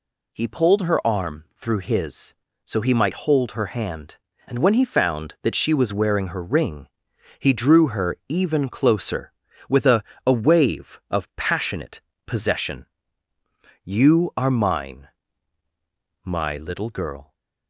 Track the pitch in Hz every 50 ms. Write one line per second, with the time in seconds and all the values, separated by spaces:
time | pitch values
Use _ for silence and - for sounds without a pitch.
0 | _ _ _ _ _ _ _ - 117 113 - - 160 170 196 208 190 165 170 -
1 | - 117 110 98 90 82 76 76 76 _ _ _ - 117 113 101 90 107 117 98
2 | 82 73 - - - - _ _ _ _ _ _ _ - - 110 107 127 123 117
3 | 107 98 - - - - 147 131 127 117 - 117 104 95 - 120 110 92 82 78
4 | 73 - - _ _ _ _ _ _ - 120 120 135 190 214 240 262 - - -
5 | 95 87 78 76 78 76 - _ - 113 - - - - 156 139 127 101 104 101
6 | 107 107 104 101 95 90 82 95 87 92 123 160 156 95 76 73 69 _ _ _
7 | _ _ _ _ _ - - _ - 139 127 101 117 135 160 165 160 131 104 107
8 | 92 87 - _ _ _ 151 180 185 160 160 147 139 127 - - - 123 110 104
9 | - - - 69 65 - _ _ _ _ _ - - _ 131 135 - 139 120 107
10 | - - - - _ 131 127 117 107 143 170 170 147 107 78 - - - - -
11 | _ _ - 101 - _ _ - - - 170 156 - - 104 82 65 - - -
12 | _ _ _ _ _ - 123 107 - 104 87 - - - 73 62 62 _ _ _
13 | _ _ _ _ _ _ _ _ _ _ _ _ _ - _ _ _ 95 98 110
14 | 131 147 160 165 175 - _ - 127 135 131 117 107 95 87 76 69 67 64 67
15 | 69 - _ _ _ _ _ _ _ _ _ _ _ _ _ _ _ _ _ _
16 | _ _ _ _ _ 90 87 85 80 76 73 73 78 87 87 85 104 117 - -
17 | 87 76 69 69 69 _ _ _ _ _ _ _ _